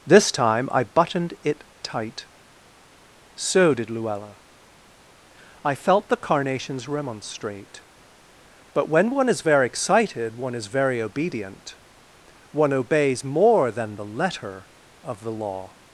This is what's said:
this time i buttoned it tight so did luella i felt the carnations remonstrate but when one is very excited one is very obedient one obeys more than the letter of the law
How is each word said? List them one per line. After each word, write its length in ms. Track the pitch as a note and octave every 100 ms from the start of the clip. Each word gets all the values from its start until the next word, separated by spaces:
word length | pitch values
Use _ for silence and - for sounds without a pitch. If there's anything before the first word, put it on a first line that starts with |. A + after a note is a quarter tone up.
this 260 | - F#3+ -
time 360 | - A#2 A2 C3+
i 120 | C3
buttoned 520 | A#2 - E3+ F3+ F3 -
it 200 | D3+ D3 - -
tight 420 | - B2+ A2 - - - - - - - - - - - -
so 380 | - - F#3 F3
did 160 | B2 A2
luella 480 | A2+ A2 G2+ G#2 G2 - - - - - - - - - - - -
i 120 | D3
felt 340 | C3+ - G3 -
the 80 | A#3+
carnations 720 | - D3+ C3+ C3 - C3+ B2
remonstrate 920 | D3 C#3 G#2+ - - A2 G2+ G#2 - - - - - - - - - -
but 160 | D3 C#3+
when 220 | D#3+ G#3+
one 180 | C#4 B3+
is 120 | F3+
very 240 | D#3+ C#3+ B2
excited 680 | - - G#3 G#3+ - A2+
one 200 | A2+ B2+
is 120 | A#2+ G2+
very 340 | C3+ C3+ B2
obedient 760 | A2 C#3 E3+ B2 G2 G2 - - - - - - - - -
one 220 | D3 D3
obeys 500 | C3+ A#2+ D#3 C#3+ B2+
more 480 | C3 D3+ G#3+ G#3 B2+
than 260 | A2 A2 G#2
the 100 | G#2
letter 600 | A2 F3+ - G#2 F#2+ - - - -
of 160 | D#3+ G#2+
the 120 | A2+
law 420 | A2 G#2 F#2+ F#2+ - -